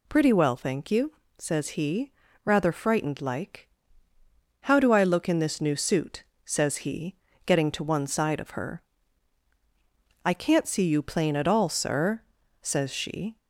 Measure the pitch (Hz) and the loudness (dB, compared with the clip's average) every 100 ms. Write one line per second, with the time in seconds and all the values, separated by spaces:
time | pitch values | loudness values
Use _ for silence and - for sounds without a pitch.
0 | _ - 285 208 147 123 139 131 - 214 | _ 2 4 4 2 0 -4 -6 -2 -2
1 | 302 _ _ _ - 156 147 - 147 190 | -2 _ _ _ -4 -4 -4 -4 -2 -4
2 | 277 _ _ _ - 208 170 - 220 226 | -6 _ _ _ 2 2 2 0 0 0
3 | 147 139 139 127 196 - _ _ _ _ | -2 -6 -6 -6 -8 -16 _ _ _ _
4 | _ _ _ _ _ _ - 277 254 214 | _ _ _ _ _ _ 2 4 6 6
5 | 190 175 180 170 156 - 151 147 - 190 | 4 2 0 0 0 -2 -2 -2 0 0
6 | - - _ _ - - 147 - - - | 0 -14 _ _ -8 0 0 0 -8 -8
7 | 165 _ _ _ - 175 151 - 151 156 | -10 _ _ _ 0 2 2 -2 -2 -2
8 | 139 - 156 151 - - 95 170 _ _ | -2 -2 -2 -2 -6 -8 -8 -10 _ _
9 | _ _ _ _ _ _ _ _ _ _ | _ _ _ _ _ _ _ _ _ _
10 | _ _ 170 180 - 311 - - 175 151 | _ _ -4 -2 2 2 2 -2 2 0
11 | - - 156 147 147 220 175 - - 127 | 0 -2 0 0 2 2 2 -2 -2 -2
12 | 175 226 _ _ _ _ - 147 139 - | -2 -4 _ _ _ _ -4 -2 -2 -6
13 | - - 196 220 | -8 -8 -10 -12